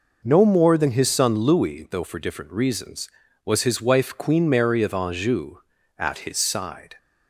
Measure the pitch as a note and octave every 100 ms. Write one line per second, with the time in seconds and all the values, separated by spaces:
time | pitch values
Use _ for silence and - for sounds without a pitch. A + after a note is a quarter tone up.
0 | _ _ A2+ D#3+ A3 F#3 E3 E3 D3 A#2+
1 | C3 - B2 G#2+ A#2 F3 F2+ D2 D#2+ F#2
2 | D#2+ E2+ F2+ - D2+ F#2 C3 G2 - G#2+
3 | - _ _ _ - G#2+ B2+ A2 A#2 C3
4 | B2 - - E3 E3 B2 A#2 A#2 G#2 F#2+
5 | F2+ F2 G#2+ A2 C#2+ - _ _ _ -
6 | D2+ - D#2+ - - G#2 F2+ C#2+ - -
7 | _ _